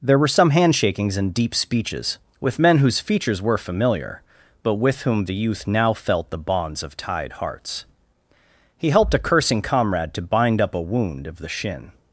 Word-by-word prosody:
There 135 +2 +5
were 150 +2 +4
some 165 +5 +6
handshakings 135 - +3
and 95 -2 -2
deep 115 +2 -1
speeches 110 - -1 0.2
with 130 -2 -2
men 165 0 +6
whose 130 -4 +4
features 155 - -1
were 110 +3 +1
familiar, 100 - -3 0.4
but 110 -2 +1
with 135 +6 0
whom 110 -6 0
the 95 +1 -5
youth 110 0 -3
now 110 +2 +3
felt 85 -5 -3
the 80 - -7
bonds 80 -3 -3
of - - -13
tied - - -6
hearts. - - -8 0.9
He 160 - 0
helped 215 +8 +4
a - - +4
cursing 135 -9 +2
comrade 100 - -1
to - - -6
bind 110 +5 +2
up 100 - 0
a 90 - -3
wound 85 - -4
of 80 +2 -13
the - - -11
shin. - - -7
110 Hz, 190 wpm, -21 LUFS, 95-135 Hz, 0.9 s, some